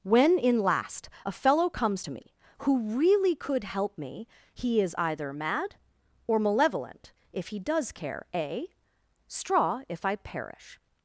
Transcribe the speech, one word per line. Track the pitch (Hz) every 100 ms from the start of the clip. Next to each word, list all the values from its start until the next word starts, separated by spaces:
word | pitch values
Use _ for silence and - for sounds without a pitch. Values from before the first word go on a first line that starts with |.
"When | 185 233 302 359
in | 247 240
last | 190 147 101 - - -
a | -
fellow | - 262 302 339
comes | - 226 190
to | -
me, | 127 - _ _ _
who | - 262
really | 214 233 339 403 381 302
could | - 262
help | 202 196 202 -
me, | 135 170 233 _ _
he | - 247 226
is | 185 165
either | 165 151 143
mad | 147 156 220 392 - _ _ _ _ -
or | 220
malevolent, | 208 214 302 180 120 - - _ _
if | 196 -
he | 208
does | 190 320 247
care | - 147 - -
a. | 180 147 180 349 _ _ _ _ _ _
straw | - - 381 170 240 -
if | 170 196
I | 208
perish." | - 151 - - - - _ _